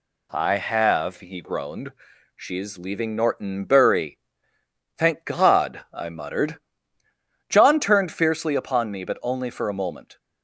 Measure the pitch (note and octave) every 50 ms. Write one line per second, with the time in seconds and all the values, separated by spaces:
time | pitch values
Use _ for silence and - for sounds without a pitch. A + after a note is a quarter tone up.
0 | _ _ _ _ _ _ - D2+ D#2+ F2 G2+ G2+ - - A2+ A2 A2 G#2+ F#2 D#2
1 | D#2+ F#2 F#2+ - F#2+ F2+ F#2+ F2+ D#2+ - F2+ D#2 C#2 D2 D#2+ G#2 C#3 C3+ _ _
2 | - _ _ _ _ _ _ - - - F#2 F#2 G2 G#2 G2 F#2 F2 F#2+ G2+ F#2+
3 | A#2 A2+ A2 A2 A2+ A#2 - _ G#2+ G2 F#2+ G2 G2 F#2 C3+ C#3 B2+ A#2 G2+ F2+
4 | D#2+ D2+ _ _ _ _ _ _ _ _ _ _ _ _ _ _ _ _ _ -
5 | D#3+ E3 D#3+ - _ - C3 D#3 F#3+ E3+ A2+ E2+ D2 C2+ B1+ - - _ - -
6 | E2+ E2+ E2+ D#2+ D2 C#2+ D2+ G2 D3 D#3 D#3 - _ _ _ _ _ _ _ _
7 | _ _ _ _ _ _ _ _ _ _ - G3+ A3+ C#4 D4+ D#4 - G3+ G#3 G3+
8 | F#3+ E3 - - E3 D#3+ D#3+ - - D#3+ C#3+ C3+ - - C3 B2 A#2 A2 G2+ F#2+
9 | F#2 F#2+ G2+ - - B2 C3 C3 B2+ B2 - - A#2 G#2 G2 F#2+ F#2+ F2+ D#2 C2
10 | - _ - _ _ _ _ _